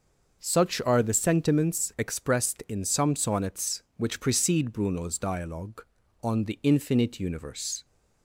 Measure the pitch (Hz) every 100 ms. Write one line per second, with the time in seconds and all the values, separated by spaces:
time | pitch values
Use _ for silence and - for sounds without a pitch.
0 | _ _ _ _ - 156 127 - 127 123
1 | 113 110 175 165 156 151 160 - - -
2 | 113 - - 123 - - - 104 95 -
3 | 147 143 - 104 95 - - - _ -
4 | 117 - 139 120 - 170 127 110 101 87
5 | 85 - 98 90 85 82 98 110 - _
6 | _ _ 117 113 107 - 143 143 - 123
7 | 117 - 92 80 73 - - - _ _
8 | _ _